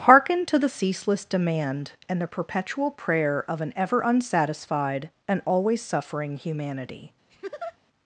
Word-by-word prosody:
Hearken 280 +8 +9
to 305 - +4
the 285 0 +2
ceaseless 195 -3 -1
demand 155 -7 -1 0.2
and 185 -1 -1
the 175 - -1
perpetual 190 - -3
prayer 160 - 0
of 165 0 -4
an 155 - -4
ever 190 +6 +1
unsatisfied 155 - 0 0.2
and 195 -3 0
always 215 +5 +2
suffering 150 -8 -4
humanity! 145 -4 -7
175 Hz, 125 wpm, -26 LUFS, 150-225 Hz, 0.2 s, Hearken